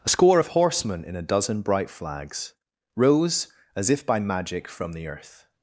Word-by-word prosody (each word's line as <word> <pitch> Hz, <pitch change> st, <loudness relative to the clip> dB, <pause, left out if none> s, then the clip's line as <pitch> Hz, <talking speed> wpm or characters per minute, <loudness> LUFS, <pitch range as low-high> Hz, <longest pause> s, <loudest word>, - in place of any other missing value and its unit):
A -, -, 0 dB
score 180 Hz, -1 st, +7 dB
of 160 Hz, -2 st, +4 dB
horsemen 165 Hz, -, +1 dB
in 85 Hz, +2 st, -11 dB
a 90 Hz, -, -7 dB
dozen 100 Hz, +4 st, -1 dB
bright 100 Hz, -1 st, 0 dB
flags 70 Hz, 0 st, -9 dB, 0.4 s
rose 155 Hz, +7 st, +4 dB, 0.3 s
as 100 Hz, 0 st, 0 dB
if 140 Hz, +1 st, +1 dB
by 110 Hz, -, +1 dB
magic 90 Hz, -3 st, -4 dB
from 85 Hz, -2 st, -8 dB
the 80 Hz, -1 st, -10 dB
earth. 75 Hz, -2 st, -14 dB
100 Hz, 180 wpm, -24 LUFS, 85-145 Hz, 0.4 s, score